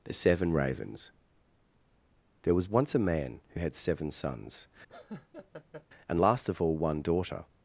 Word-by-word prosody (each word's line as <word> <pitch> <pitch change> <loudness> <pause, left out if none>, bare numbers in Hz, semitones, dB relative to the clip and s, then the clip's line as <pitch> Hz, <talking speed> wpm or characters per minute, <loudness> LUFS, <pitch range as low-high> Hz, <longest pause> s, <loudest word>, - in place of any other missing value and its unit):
THE - - -9
SEVEN 85 -1 +5
RAVENS 70 -5 -2 1.3
There 85 - +3
was 90 0 +1
once 120 +7 +2
a - - +5
man 80 - -1
who - - -9
had - - -4
seven 75 -2 0
sons, 65 -3 -3 1.4
and 85 0 0
last 100 +5 +4
of 90 - -7
all 80 -2 +2
one 80 -2 -1
daughter. 85 +3 -2
85 Hz, 140 wpm, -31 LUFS, 75-90 Hz, 1.4 s, SEVEN